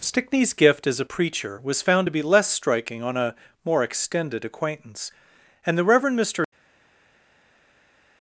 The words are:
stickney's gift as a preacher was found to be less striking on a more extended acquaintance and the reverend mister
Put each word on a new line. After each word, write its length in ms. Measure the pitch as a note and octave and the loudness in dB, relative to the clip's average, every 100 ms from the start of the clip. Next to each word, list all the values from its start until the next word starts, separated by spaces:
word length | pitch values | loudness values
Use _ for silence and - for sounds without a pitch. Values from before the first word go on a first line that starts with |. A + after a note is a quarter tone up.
stickney's 500 | - B3 B3+ C4+ A#3+ | -2 -4 0 0 0
gift 340 | - D3+ C#3+ C#3 | 6 6 6 -2
as 120 | B2 | -2
a 60 | |
preacher 580 | C3+ - E3+ - G#2 G2+ | -4 -2 -2 -2 -8 -8
was 200 | C3 C#3 | -4 -2
found 260 | - F#3 F3+ | 2 2 2
to 60 | |
be 100 | D#3 | -2
less 260 | D3+ G3+ G3 | 4 4 4
striking 540 | - - A#2 A#2 A2+ | -4 0 0 -2 -8
on 140 | A#2+ B2+ | -4 -2
a 180 | A#2+ - - _ | -2 -4 -20 _
more 200 | E3 D#3+ | -2 0
extended 600 | A#2 - - F3 D#3 A#2 | 0 -4 -4 -4 -2 -6
acquaintance 680 | A2+ - D#3 D3+ A#2 G#2 - _ _ _ _ _ - | -8 -6 -6 -6 -16 -14 -16 _ _ _ _ _ -2
and 120 | E3 | 0
the 60 | |
reverend 340 | F3+ B3 C#4 A#3+ | 4 4 4 0
mister 280 | G#3+ - D#3+ _ _ _ _ _ _ _ _ _ _ _ _ _ _ _ _ _ | -2 -2 -6 _ _ _ _ _ _ _ _ _ _ _ _ _ _ _ _ _